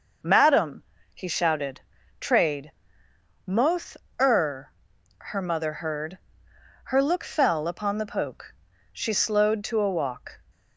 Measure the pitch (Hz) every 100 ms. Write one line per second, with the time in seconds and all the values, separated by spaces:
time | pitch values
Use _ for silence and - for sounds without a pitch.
0 | _ _ 160 202 294 262 156 156 _ _
1 | _ - 180 - 170 151 139 131 _ _
2 | _ _ - 240 165 143 147 _ _ _
3 | _ _ _ _ - 196 285 349 - -
4 | _ - 269 214 151 135 139 _ _ _
5 | _ _ - 202 180 165 156 151 165 151
6 | 160 185 _ - - - - - - 269
7 | 277 359 - - 247 160 156 175 208 208
8 | 214 214 143 - - - _ _ _ -
9 | - 208 - 208 214 220 202 226 202 175
10 | 139 123 - - _ _ _